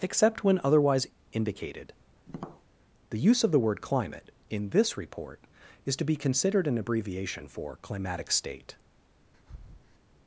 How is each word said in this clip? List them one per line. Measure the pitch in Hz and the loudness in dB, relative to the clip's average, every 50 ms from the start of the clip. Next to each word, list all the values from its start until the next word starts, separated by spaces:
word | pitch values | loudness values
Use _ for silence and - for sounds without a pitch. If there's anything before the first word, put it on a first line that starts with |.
| - | -4
Except | 185 - - 214 220 220 - - | -2 2 4 4 4 4 2 4
when | 196 190 175 - | 4 4 4 4
otherwise | 139 151 151 143 143 135 135 127 - _ _ _ _ | 4 4 6 6 4 4 2 0 -2 _ _ _ _
indicated, | - 113 110 107 95 - 85 73 71 76 69 - - _ - _ _ _ _ - - - - - - - _ _ _ _ _ _ _ _ _ _ | -4 -2 -2 -2 -4 -6 -8 -10 -10 -12 -14 -16 -20 _ -20 _ _ _ _ -16 -14 -14 -14 -14 -16 -20 _ _ _ _ _ _ _ _ _ _
the | 113 | -4
use | 107 131 202 240 - - | 2 4 4 4 6 4
of | 190 | 4
the | 156 139 | 4 4
word | 113 110 101 - | 4 4 0 -2
"climate" | - - 139 131 107 76 71 76 - - _ _ _ _ | -2 -2 0 0 0 -2 -8 -14 -18 -20 _ _ _ _
in | 113 104 104 | -6 -4 -4
this | 98 - 190 226 - - | 2 2 2 2 2 -2
report | 104 87 - - - 78 67 67 _ - _ _ - - - - _ _ | -8 -10 -10 -10 -10 -10 -10 -12 _ -20 _ _ -20 -20 -20 -20 _ _
is | - 131 | -6 -4
to | - 143 | -2 0
be | 143 160 | 0 0
considered | 147 - 139 127 - - 196 196 202 170 | 0 0 0 0 2 0 2 2 2 2
an | 151 123 | 2 0
abbreviation | 117 98 - 117 113 101 104 90 95 98 92 - 87 73 | 0 0 0 -2 -2 -2 -2 -6 -4 -6 -6 -8 -10 -12
for | - - - 76 73 67 | -12 -10 -8 -8 -8 -10
climatic | - - - 104 98 95 95 90 - - - | -12 -10 -8 -6 -6 -4 -4 -6 -6 -4 -2
state. | - - - 71 69 67 - - - _ _ _ _ _ _ _ _ _ _ _ _ _ _ - - - - - - - _ _ _ _ _ _ _ _ _ | -2 -2 -2 -4 -10 -10 -14 -20 -20 _ _ _ _ _ _ _ _ _ _ _ _ _ _ -18 -18 -16 -16 -18 -20 -20 _ _ _ _ _ _ _ _ _